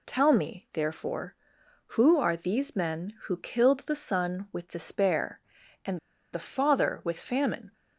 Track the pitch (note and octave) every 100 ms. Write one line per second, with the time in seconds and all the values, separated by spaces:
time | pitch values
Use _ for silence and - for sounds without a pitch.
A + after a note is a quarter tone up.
0 | - - D4 A#3+ D3 - _ - D3+ D#3
1 | D3 C3 E3+ _ _ _ _ _ _ -
2 | C4+ E4+ F#3 E3+ F3+ A3+ C#4 G3+ E3+ D#3+
3 | F#3 - - F3+ - A#3 B3 C4+ - G3+
4 | - F#3 F3+ F3+ G3+ F3 - E3+ - -
5 | G3 D#3 - - _ _ - _ - F3+
6 | _ _ _ E3 - - C#4+ C4 D3+ -
7 | F3 E3 - A#3+ C#4 - - _ _